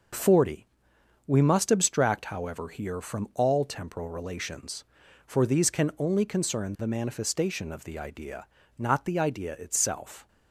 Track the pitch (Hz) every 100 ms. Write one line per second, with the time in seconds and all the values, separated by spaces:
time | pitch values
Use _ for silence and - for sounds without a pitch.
0 | _ - - 180 117 76 _ _ _ _
1 | _ _ - 139 143 185 - 214 - -
2 | 123 104 - 95 87 85 82 - 98 90
3 | - 110 104 - 127 143 139 - 87 -
4 | 82 85 90 90 - 80 - - _ _
5 | - _ _ 135 120 147 175 - 151 -
6 | 151 190 214 190 175 117 98 101 113 113
7 | 117 - 110 - 185 - 82 78 - 78
8 | 73 73 73 67 - _ _ - 117 139
9 | - 175 156 107 87 76 87 - - 78
10 | - - _ _ _